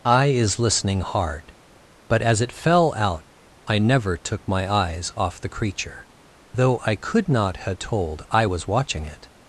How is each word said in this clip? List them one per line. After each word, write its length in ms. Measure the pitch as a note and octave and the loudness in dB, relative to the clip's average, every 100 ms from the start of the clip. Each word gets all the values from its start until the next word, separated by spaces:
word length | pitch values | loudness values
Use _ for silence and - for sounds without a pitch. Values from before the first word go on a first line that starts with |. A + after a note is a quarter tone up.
I 240 | A#2+ B2 C#3+ | 4 4 4
is 300 | B2+ A2 - | 2 2 2
listening 440 | A#2+ - G2+ G2 | 0 2 0 -2
hard, 560 | E2+ G#2 E2 D2+ - - - - - - - | -2 -2 -2 -6 -14 -20 -20 -20 -20 -20 -2
but 140 | A2+ | 2
as 200 | A2+ G#2+ | 2 2
it 120 | A#2+ | 0
fell 400 | - D#3+ F3 D#3+ | -2 2 4 4
out, 300 | A2 G#2 E2 - - - - - | 0 -2 -2 -10 -20 -20 -20 -2
I 120 | G#2+ | 2
never 380 | G#2+ C3+ G2+ E2+ | 4 4 2 -4
took 300 | - G#2 - | -4 -6 -2
my 240 | F#2+ F#2+ | -2 0
eyes 400 | G#2 F2 F2 F2 - | 0 0 -4 -8 -4
off 240 | F2+ - | -4 -4
the 80 | F#2+ | -10
creature, 580 | - G#2+ - - - - - - - - | -4 -4 -4 -10 -12 -20 -20 -20 -20 -10
though 280 | A2 B2+ B2 | 0 2 2
I 100 | - | -2
could 320 | G#2 - A3+ G3 | -4 0 0 2
not 300 | B2 G2 F#2 | 2 2 -2
ha' 200 | - F#2+ | -8 -8
told 480 | - A2 E2 D#2+ - | -4 -2 -2 -6 -2
I 160 | A2 | 0
was 240 | A2 F2+ - | 2 -2 0
watching 380 | A2 C#3+ E2 | -2 0 -6
it. 240 | D2+ D#2 - - | -8 -12 -20 -20